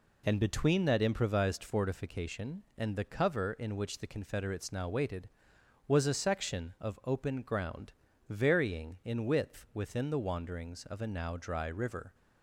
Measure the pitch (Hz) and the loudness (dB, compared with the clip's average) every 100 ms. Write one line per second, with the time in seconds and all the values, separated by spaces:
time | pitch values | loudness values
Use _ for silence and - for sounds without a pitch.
0 | _ _ - 104 104 - 151 185 170 113 | _ _ 0 4 2 4 4 6 6 6
1 | 110 110 113 101 98 90 - 107 95 90 | 4 4 4 4 4 0 -2 0 0 -2
2 | 95 - 85 - 113 180 - - 110 101 | -6 -4 -4 -4 -6 -8 -12 -4 -2 -2
3 | 104 - 190 131 95 - 110 101 101 - | -4 0 0 2 -2 -2 -4 -2 -4 -6
4 | 104 107 95 104 98 92 - 98 90 113 | -8 -8 -4 -2 -2 -4 -4 -4 -2 -2
5 | 143 92 98 _ _ _ _ _ - 143 | -2 -4 -10 _ _ _ _ _ 4 4
6 | 139 135 190 196 - 92 85 - 110 95 | 4 2 0 0 -2 -4 -6 -6 -8 -6
7 | 123 131 143 131 - 107 87 - 101 _ | -4 -2 -2 -4 -2 -2 -2 -6 -12 _
8 | _ _ - 104 131 175 123 82 80 90 | _ _ -10 2 4 6 4 -2 -6 -10
9 | 117 117 110 151 - - - 107 101 123 | -4 -2 2 2 0 -10 -10 -6 -4 -2
10 | 143 151 95 87 85 87 85 87 - 101 | 0 0 0 -2 -4 -6 -6 -10 -10 -6
11 | 110 90 85 87 - 82 80 85 120 85 | -4 -2 -4 -4 -4 -2 -2 -2 -4 -4
12 | - _ _ _ | -10 _ _ _